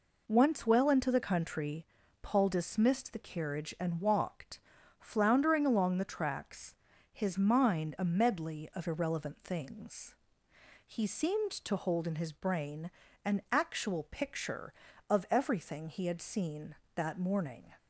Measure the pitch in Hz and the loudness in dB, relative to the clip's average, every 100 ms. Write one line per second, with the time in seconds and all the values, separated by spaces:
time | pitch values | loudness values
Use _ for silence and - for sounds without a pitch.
0 | _ _ - 220 294 311 226 226 277 269 | _ _ 2 6 6 4 4 4 6 4
1 | 254 247 247 180 165 - 147 156 - _ | 4 0 2 -2 0 -4 -4 -6 -10 _
2 | _ _ - 202 196 180 - - 226 262 | _ _ 0 2 4 2 -2 2 2 2
3 | - 214 - 175 151 147 151 - 175 170 | -6 -14 -10 -6 -4 -6 -8 -6 -4 -2
4 | 202 202 113 _ - - _ - - _ | 2 2 0 _ -18 -18 _ -20 -20 _
5 | - 220 208 254 302 311 285 220 185 180 | -4 2 4 6 4 2 4 2 2 0
6 | 196 - 156 139 - - - _ _ _ | -4 -4 -4 -4 -10 -18 -20 _ _ _
7 | _ - 202 185 196 247 247 165 156 - | _ -4 -4 2 4 6 4 2 -4 -2
8 | 180 175 240 180 160 156 156 - 170 160 | 0 4 2 2 -6 -8 -8 -6 -4 -2
9 | 165 160 156 - - 175 135 208 - - | 0 0 -4 -10 -6 -6 -6 -14 -14 -16
10 | - _ _ _ _ _ - - _ - | -18 _ _ _ _ _ -20 -20 _ -4
11 | 208 - 330 427 415 - - 196 - 170 | -4 0 0 0 -2 -6 -4 -2 0 0
12 | 165 156 160 151 190 180 147 151 170 - | -2 -4 -6 -4 -2 -2 -4 -8 -10 -14
13 | - _ 208 202 _ 262 330 - 220 170 | -20 _ -2 -2 _ 0 0 -4 -4 -4
14 | - - 277 - - 120 - - - - | -6 -6 -6 -4 -8 -8 -10 -18 -20 -20
15 | _ 202 - 240 277 202 - 151 160 - | _ 0 4 2 2 -2 -4 -10 -8 -4
16 | 180 175 - 220 170 151 151 151 _ - | -4 -4 -6 -4 -4 -6 -12 -16 _ -4
17 | 160 175 180 202 151 117 - - | -4 -2 -2 0 -2 -8 -20 -20